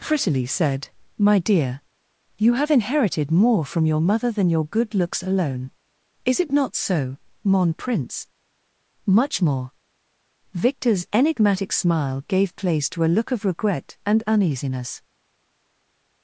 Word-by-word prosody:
"Prettily 170 - 0
said, 140 -2 -1 0.3
my 205 0 +5
dear. 160 - +1 0.5
You 230 +3 +3
have 295 +4 0
inherited 220 - +1
more 200 +3 +4
from 160 +3 -1
your 155 0 +1
mother 220 +8 +1
than 200 -5 +1
your 160 -2 +1
good 225 +6 -2
looks 180 -3 0
alone. 160 -9 -2 0.6
Is 255 0 +2
it 355 -6 -1
not 280 -1 +1
so, 140 -8 -1 0.3
mon 185 -4 +2
prince?" 205 - -4 0.8
"Much 215 +2 +3
more." 130 -5 0 0.8
Victor's 225 -1 0
enigmatic 210 -7 +2
smile 145 -6 0
gave 190 -2 0
place 160 -6 0
to 165 -2 -2
a 165 - +3
look 220 +8 0
of 245 -5 -3
regret 190 -4 -2
and 220 +2 +2
uneasiness. 140 - -1
190 Hz, 135 wpm, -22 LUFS, 155-220 Hz, 0.8 s, my